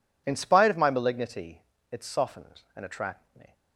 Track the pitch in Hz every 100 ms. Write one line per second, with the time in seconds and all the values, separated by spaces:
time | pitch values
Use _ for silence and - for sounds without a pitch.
0 | _ _ - 135 - 185 214 170 147 131
1 | 120 120 117 107 85 85 _ _ _ 117
2 | - - 131 - - - _ - 101 -
3 | 101 - _ - - _ _